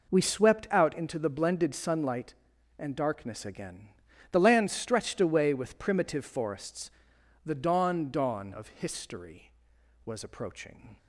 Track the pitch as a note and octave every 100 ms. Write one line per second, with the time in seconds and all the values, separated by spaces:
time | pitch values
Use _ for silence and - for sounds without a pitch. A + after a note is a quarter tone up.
0 | _ F#3 - - A3 A3 - G3+ D#3 E3
1 | D#3+ E3 D#3 C3+ E3 F3+ E3 C3 - D#3+
2 | C#3 B2 - _ _ _ _ - D3 C3
3 | D3 D3+ A#2+ G#2+ G#2 F#2+ G2 F2+ G#2 _
4 | _ _ - F3+ G3+ A#3 G3 - - A#3+
5 | - - F3 D#3 D3 C3+ B2 - - F#3+
6 | E3+ D3 - C3+ A2 G2 - - - _
7 | _ _ _ _ D#3 D3 E3 F3+ F3+ F3
8 | D3 D3 C3+ G#2 G2 A2 A2 - - -
9 | - G2 F2 D#2 - _ _ _ _ _
10 | - A2 G2 - G#2+ - - - A2+ G#2